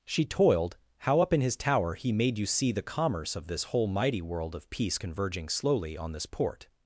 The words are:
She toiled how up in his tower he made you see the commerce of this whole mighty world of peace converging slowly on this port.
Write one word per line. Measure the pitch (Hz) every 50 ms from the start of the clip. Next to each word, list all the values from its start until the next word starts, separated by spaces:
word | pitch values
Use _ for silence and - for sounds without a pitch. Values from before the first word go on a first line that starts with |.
| _
She | - - - 156
toiled | - - - 196 165 101 82 85 90 - - _ _ _ _
how | - 135 139 160
up | 180 - 175
in | 151
his | 127 127 113
tower | - - 143 143 117 90 85 98
he | - - 127
made | 107 107 117 127 120
you | 107 104
see | - - - 139 127
the | 107 98
commerce | - - - - 160 156 104 82 76 - -
of | 92 78
this | 85 87 80 -
whole | - - 123 113
mighty | 101 95 98 113 139 127 95
world | 85 82 87 85 80 82 80
of | 78 - _
peace | - - 120 92 -
converging | - - 90 78 98 98 95 85 92 80 76
slowly | - - - 143 143 113 82 78 78
on | - 82 82
this | 80 76 -
port. | - - - 139 87 - _ - _ _ _ _